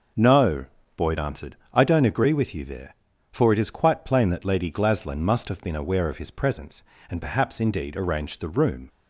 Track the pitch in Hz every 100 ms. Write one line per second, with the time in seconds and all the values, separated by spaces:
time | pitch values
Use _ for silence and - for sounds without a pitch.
0 | _ - 117 143 113 73 65 _ _ -
1 | 80 78 73 71 71 - _ - 131 160
2 | 120 - 123 151 - 80 67 65 65 _
3 | _ _ _ - 117 107 104 - 160 147
4 | - 131 101 87 98 95 87 80 107 107
5 | 76 71 87 117 - 92 - 78 73 95
6 | 82 69 76 - 139 135 73 - _ _
7 | - 90 76 98 123 - 113 95 71 82
8 | 90 76 73 - 82 101 143 64 64 _